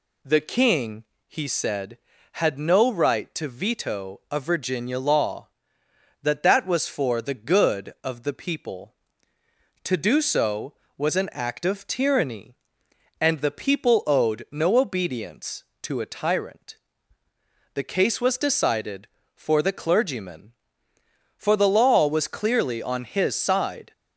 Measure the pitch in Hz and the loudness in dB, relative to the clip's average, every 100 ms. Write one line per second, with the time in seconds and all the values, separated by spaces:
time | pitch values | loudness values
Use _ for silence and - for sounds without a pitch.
0 | _ _ 135 151 - - 254 160 113 107 | _ _ 0 0 2 0 2 2 -2 -8
1 | - _ _ - 143 - 117 101 98 120 | -16 _ _ -8 -6 -4 -2 -4 -6 -14
2 | _ _ _ - 160 139 156 190 247 190 | _ _ _ -2 -2 0 2 4 4 4
3 | 143 113 - - 147 120 208 233 131 101 | 2 2 -4 -8 -8 -4 -4 -4 -4 -6
4 | 95 98 _ 147 135 170 123 127 120 127 | -6 -12 _ -6 -2 -2 -2 -6 -4 -2
5 | 135 151 110 92 - _ _ _ _ _ | 2 2 2 -4 -14 _ _ _ _ _
6 | _ _ 147 147 180 240 185 170 - - | _ _ -2 2 4 4 2 -2 -2 -2
7 | 131 117 117 127 107 190 156 101 98 - | 0 0 -2 -8 0 4 4 0 -8 -8
8 | 131 120 135 135 - 160 - 92 104 _ | -8 -6 -8 -8 -8 -8 -8 -10 -14 _
9 | _ _ _ _ _ _ _ _ - 180 | _ _ _ _ _ _ _ _ -4 0
10 | 175 294 294 143 110 104 131 _ _ - | 2 2 2 0 0 -2 -8 _ _ -4
11 | 147 180 196 - 120 - 175 196 - - | -2 0 -4 -4 -6 -4 -4 -4 -8 -2
12 | 269 277 139 113 - _ _ _ _ _ | 2 2 0 -6 -14 _ _ _ _ _
13 | _ _ 160 156 143 - - 277 247 226 | _ _ 0 2 -2 -2 -2 0 4 2
14 | - 139 113 110 - 147 165 240 240 185 | 4 2 2 -2 -8 -2 2 2 2 -2
15 | 175 123 92 78 - - _ _ - 135 | -2 -4 -6 -10 -12 -12 _ _ -6 -4
16 | 110 - 160 180 98 - - - _ _ | -4 -4 -2 -2 -4 -14 -20 -20 _ _
17 | _ _ _ _ _ _ _ - 135 - | _ _ _ _ _ _ _ -8 -4 0
18 | 220 - 247 - 285 - 139 113 107 98 | 0 2 -2 0 -2 0 0 0 -4 -10
19 | - _ _ _ - 156 165 190 165 190 | -14 _ _ _ 0 2 2 -2 2 2
20 | 190 123 95 82 104 _ _ _ _ _ | 2 -6 -8 -14 -20 _ _ _ _ _
21 | _ _ _ _ - 208 202 202 254 220 | _ _ _ _ 0 4 4 4 6 6
22 | 151 156 - - 220 247 143 117 113 127 | 4 0 -2 -4 0 0 0 -4 -4 -6
23 | 123 196 165 - - 190 123 90 - _ | -4 -2 0 -2 0 0 0 -6 -16 _
24 | _ | _